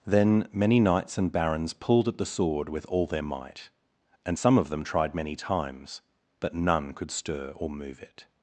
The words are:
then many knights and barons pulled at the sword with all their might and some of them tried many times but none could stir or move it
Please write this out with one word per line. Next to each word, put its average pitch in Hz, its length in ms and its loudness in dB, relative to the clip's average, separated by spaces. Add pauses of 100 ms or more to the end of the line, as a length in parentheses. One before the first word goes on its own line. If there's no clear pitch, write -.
then 104 460 4
many 107 280 4
knights 95 400 4
and 90 120 0
barons 82 420 0
pulled 120 340 2
at 117 100 -4
the - 80 -2
sword 78 440 -2
with 78 180 -8
all 90 180 0
their 78 160 -4
might 69 480 -10 (560)
and 87 140 -2
some 127 200 4
of 78 120 2
them 76 160 -4
tried 78 280 -2
many 76 220 -6
times 71 680 -6 (380)
but 85 160 -6
none 82 380 0
could 78 180 -10
stir 69 440 -8
or 80 140 -6
move 71 320 -10
it - 240 -20 (180)